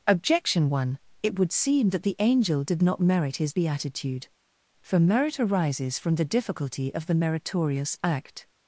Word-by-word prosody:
Objection 200 - +3
one: 135 -2 -2 0.2
It 215 -2 -2
would 185 -3 +1
seem 275 -6 +4
that 185 -3 -2
the 200 -2 -2
angel 210 - +2
did 170 +4 -2
not 180 +1 +3
merit 175 -7 +2
his 150 -2 -2
beatitude. 145 -5 -4 0.5
For 180 -2 +1
merit 260 - +2
arises 150 - 0
from 165 -2 0
the 165 0 0
difficulty 145 - -3
of 160 0 -6
the 170 - 0
meritorious 160 -3 -1
act. 165 -6 -4
165 Hz, 160 wpm, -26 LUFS, 145-195 Hz, 0.5 s, seem